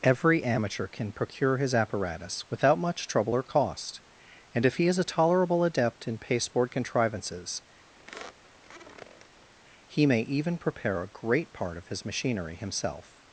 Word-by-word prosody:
Every 165 +6 +5
amateur 115 -4 -1
can 105 -4 -7
procure 130 +3 0
his 135 -2 +1
apparatus 100 -7 -2
without - - +4
much 175 0 -2
trouble 115 - +1
or 125 - +2
cost, 130 - -1 0.5
and 120 - +1
if 130 - +4
he 170 0 +4
is 180 +1 +3
a 185 - +3
tolerable 175 +1 +3
adept 130 -10 +1
in 115 -2 -4
pasteboard 125 +2 0
contrivances, 110 -8 -2 2.2
he 150 - +3
may 120 -5 +5
even 150 +7 -2
prepare 105 - -3
a 95 - -11
great 120 +10 -1
part 85 -2 -6
of 85 - -14
his 100 +2 -7
machinery 105 - -3
himself. 95 +1 -6
125 Hz, 145 wpm, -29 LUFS, 105-150 Hz, 2.2 s, Every